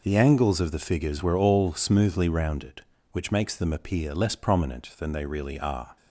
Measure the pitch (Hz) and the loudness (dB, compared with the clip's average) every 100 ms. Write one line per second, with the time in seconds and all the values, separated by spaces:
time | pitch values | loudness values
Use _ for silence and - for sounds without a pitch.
0 | 101 104 131 139 113 92 85 78 - 85 | 2 4 6 6 4 2 0 -2 -4 -2
1 | 76 73 90 90 101 101 92 80 - 101 | -2 -2 0 2 4 4 2 -2 2 4
2 | 104 87 87 82 80 73 - - _ _ | 4 2 0 0 -2 -4 -8 -20 _ _
3 | _ - - 104 107 - 85 78 - 87 | _ -10 -2 -2 -2 -4 -4 -4 -4 -6
4 | 78 76 110 - - 92 71 62 - - | -4 -4 -4 -2 0 0 0 -6 -16 -10
5 | 78 76 73 73 69 69 71 65 60 - | -6 -6 -6 -6 -8 -6 -6 -6 -12 -18
6 | _ | _